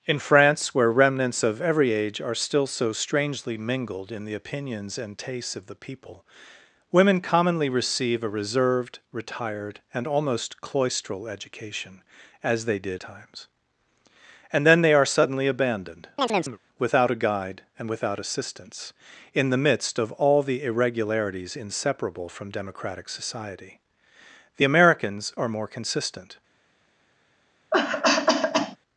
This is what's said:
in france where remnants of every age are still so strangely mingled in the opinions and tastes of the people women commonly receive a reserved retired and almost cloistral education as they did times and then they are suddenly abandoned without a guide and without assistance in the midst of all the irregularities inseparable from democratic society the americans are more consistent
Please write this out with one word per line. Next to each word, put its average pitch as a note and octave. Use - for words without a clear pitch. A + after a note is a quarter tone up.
in D3+
france C#3+
where A#2+
remnants C3
of A2+
every D#3
age G#2+
are B2+
still C#3+
so B2
strangely C#3
mingled A2
in G#2+
the G#2+
opinions G#2+
and G#2
tastes B2+
of G2
the G#2
people F#2+
women F#3
commonly E3+
receive A#2+
a A2
reserved B2
retired G#2
and B2
almost D3
cloistral B2+
education G#2
as A#2
they G#2+
did F#2
times -
and D3
then E3
they D#3
are C#3
suddenly C3+
abandoned G#2+
without B2
a A2+
guide G2
and A#2
without A2
assistance -
in C3+
the B2+
midst C#3
of A2
all C#3+
the C3+
irregularities A2
inseparable G2+
from G2+
democratic F#2+
society G2+
the C#3
americans C#3
are B2+
more G#2+
consistent -